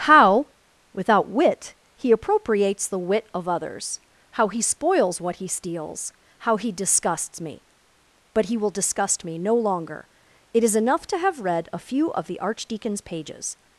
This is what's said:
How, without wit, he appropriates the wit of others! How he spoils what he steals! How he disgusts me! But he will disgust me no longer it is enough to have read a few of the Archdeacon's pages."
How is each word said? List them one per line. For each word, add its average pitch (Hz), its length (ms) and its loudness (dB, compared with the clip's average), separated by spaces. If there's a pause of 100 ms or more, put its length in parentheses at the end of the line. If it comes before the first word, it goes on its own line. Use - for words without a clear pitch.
How, 262 420 8 (480)
without 190 340 2
wit, 247 460 0 (200)
he 247 160 0
appropriates 220 760 2
the 196 100 -4
wit 185 380 -2
of 180 120 -4
others! 151 520 -6 (320)
How 226 160 2
he 202 120 -4
spoils 233 640 0
what 175 140 -4
he 190 120 -10
steals! 165 640 -8 (280)
How 226 180 0
he 226 140 -4
disgusts 175 680 -2
me! 156 280 -12 (680)
But 220 120 0
he 226 120 -4
will 208 140 -2
disgust - 520 -2
me 165 140 -10
no 196 160 0
longer 185 540 -2 (460)
it 226 100 4
is 214 100 2
enough 240 340 2
to 370 100 -2
have 330 240 0
read 170 300 -2
a 170 60 -10
few 285 360 -2
of 165 140 -4
the 180 120 -8
Archdeacon's 208 640 -6
pages." - 560 -12 (220)